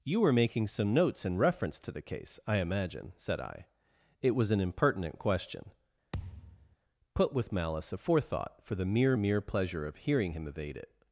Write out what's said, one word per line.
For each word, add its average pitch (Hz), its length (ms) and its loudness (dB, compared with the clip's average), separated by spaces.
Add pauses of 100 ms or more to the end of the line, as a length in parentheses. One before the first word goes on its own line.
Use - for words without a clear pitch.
"You 180 180 0
were 165 120 6
making 117 320 4
some 104 300 0
notes 160 300 2
in 90 120 0
reference 123 420 0
to - 120 -10
the 76 100 -8
case, - 460 -10
I 120 100 2
imagine," 90 600 -2
said 85 220 -4
I. 50 280 -10 (520)
It 131 120 2
was 113 180 2
an 104 100 4
impertinent 92 600 0
question, - 520 -2 (1400)
put 190 200 2
with 127 180 -2
malice 80 400 -2
aforethought - 720 -2
for - 120 -6
the 92 120 -2
mere 123 320 4
mere 101 260 2
pleasure 87 460 -4
of 73 80 -8
hearing 117 380 -2
him 80 180 -6
evade 73 280 -8
it. - 160 -16 (180)